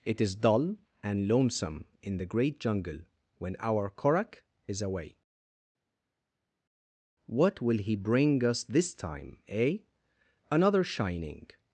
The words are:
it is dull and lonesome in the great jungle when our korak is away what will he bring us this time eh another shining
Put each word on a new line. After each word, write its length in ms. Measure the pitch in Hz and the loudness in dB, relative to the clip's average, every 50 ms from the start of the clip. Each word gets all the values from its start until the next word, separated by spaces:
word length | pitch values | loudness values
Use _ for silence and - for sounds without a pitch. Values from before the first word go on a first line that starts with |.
| _ | _
it 160 | 107 110 - | -4 0 0
is 160 | 113 98 95 | 0 0 0
dull 420 | 107 - 113 107 120 151 180 214 - _ _ _ _ - | 2 4 4 6 6 2 0 -4 -6 _ _ _ _ -6
and 240 | 104 101 101 98 | -4 -2 0 2
lonesome 580 | 98 113 127 135 120 - - 101 80 78 73 - _ _ _ | 4 4 4 4 2 0 -2 -6 -6 -6 -10 -12 _ _ _
in 160 | - 98 101 | -8 -6 -4
the 100 | 90 92 | -4 -4
great 320 | 90 - 113 127 151 - _ | -2 0 0 0 0 -2 _
jungle 400 | - 117 107 101 87 87 76 78 80 _ _ _ _ _ _ | -2 -2 -2 -2 -2 -6 -10 -10 -14 _ _ _ _ _ _
when 200 | _ - 92 92 - | _ -6 -6 -6 -4
our 300 | 110 113 110 107 101 98 | -2 0 0 0 -2 -4
korak 540 | _ - - 143 156 180 226 - - - _ _ _ _ _ | _ 0 0 2 2 2 -2 -4 -12 -20 _ _ _ _ _
is 160 | - 101 98 | -8 -6 -6
away 340 | 107 95 95 90 78 - _ _ _ _ _ _ _ _ _ _ _ _ _ _ _ _ _ _ _ _ _ _ _ _ _ _ _ _ _ _ _ _ _ _ _ _ _ _ _ _ _ _ _ - | -4 -4 -4 -6 -6 -10 _ _ _ _ _ _ _ _ _ _ _ _ _ _ _ _ _ _ _ _ _ _ _ _ _ _ _ _ _ _ _ _ _ _ _ _ _ _ _ _ _ _ _ -4
what 340 | 113 120 165 196 202 - | 2 2 2 2 2 0
will 160 | 123 117 117 107 | 0 0 0 0
he 160 | 98 107 107 | 0 -2 -2
bring 500 | 101 95 107 117 127 143 151 143 127 120 | -2 0 2 2 4 4 4 4 4 2
us 200 | 120 120 - - | 0 0 -2 -6
this 320 | - 110 151 180 175 - | 0 2 2 2 0 -6
time 420 | - - 85 73 71 69 65 - _ _ - | -8 -8 -8 -8 -10 -12 -14 -18 _ _ -8
eh 300 | 98 107 120 139 185 214 _ _ _ _ _ _ _ _ _ _ _ _ _ _ | -2 0 0 0 0 -4 _ _ _ _ _ _ _ _ _ _ _ _ _ _
another 320 | 147 156 185 202 202 190 | 2 4 4 4 4 2
shining 680 | 180 - - - 110 92 87 82 82 76 73 76 - - - _ _ _ | 0 0 -2 -4 -4 -2 -2 -4 -6 -8 -10 -12 -16 -20 -20 _ _ _